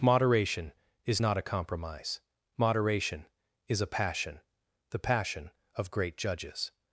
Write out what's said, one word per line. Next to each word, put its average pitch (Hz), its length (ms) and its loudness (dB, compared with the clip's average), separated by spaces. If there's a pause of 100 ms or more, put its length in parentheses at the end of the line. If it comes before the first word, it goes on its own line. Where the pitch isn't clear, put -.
Moderation 123 680 4 (320)
is 107 160 0
not 107 180 2
a 92 60 -2
compromise; 82 800 -6 (360)
moderation 107 680 2 (400)
is 104 140 0
a 101 60 2
passion; 82 520 -4 (520)
the - 80 -4
passion 98 520 -2 (240)
of 98 160 -4
great 90 260 -2
judges. - 540 -6 (220)